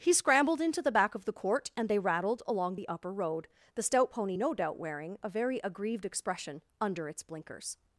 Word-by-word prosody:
He 355 Hz, -, +6 dB
scrambled 305 Hz, +1 st, +6 dB
into 330 Hz, +1 st, +1 dB
the 285 Hz, -4 st, +2 dB
back 205 Hz, -3 st, +5 dB
of 230 Hz, -5 st, -9 dB
the 215 Hz, -, -1 dB
court 210 Hz, +5 st, -1 dB
and 230 Hz, -1 st, 0 dB
they 210 Hz, -1 st, +3 dB
rattled 195 Hz, +5 st, +1 dB
along 185 Hz, -6 st, 0 dB
the 195 Hz, -1 st, -9 dB
upper 170 Hz, +2 st, -6 dB
road, 165 Hz, -5 st, -3 dB, 0.3 s
the 230 Hz, -, -2 dB
stout 255 Hz, +2 st, +4 dB
pony 195 Hz, -5 st, -3 dB
no 275 Hz, +11 st, +1 dB
doubt -, -, -2 dB
wearing 160 Hz, +5 st, -7 dB
a 215 Hz, -, -4 dB
very 240 Hz, +4 st, -1 dB
aggrieved 205 Hz, +2 st, -4 dB
expression 175 Hz, -6 st, -4 dB, 0.2 s
under 185 Hz, -7 st, -2 dB
its 150 Hz, +1 st, -8 dB
blinkers. 160 Hz, -1 st, -9 dB
205 Hz, 210 wpm, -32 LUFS, 180-240 Hz, 0.3 s, He